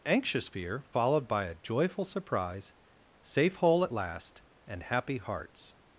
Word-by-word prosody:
Anxious - - +3
fear 95 +8 -6
followed 130 +1 +2
by 105 -3 +1
a 85 -2 -8
joyful 160 - 0
surprise 95 - -4 0.5
Safe 170 +7 +2
hole 170 0 +6
at 185 - +1
last, 90 -7 -5 0.3
and 90 - -9
happy 125 +5 -1
hearts. 105 -9 -8
120 Hz, 140 wpm, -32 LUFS, 95-155 Hz, 0.5 s, hole